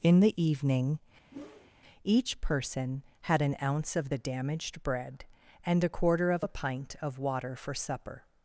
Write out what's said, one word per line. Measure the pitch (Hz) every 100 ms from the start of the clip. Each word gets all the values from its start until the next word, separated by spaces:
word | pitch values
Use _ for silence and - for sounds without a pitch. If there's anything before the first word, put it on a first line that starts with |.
In | 165 180
the | 208 -
evening, | 165 143 139 131 131 156 - - _ - - - - _ - -
each | 185 226 247 -
person | - 143 - 131 127 135 - _
had | - 160
an | 143 139
ounce | 139 147 151
of | 175 139
the | 135
damaged | 135 127 135 156 - 151
bread, | - 127 131 135 - - - -
and | - 175
a | 170
quarter | - 175 170 175
of | 175
a | 202
pint | - 139 127 139 -
of | 147 131
water | 135 131 123 127
for | -
supper. | 139 - 131 - 127 _ _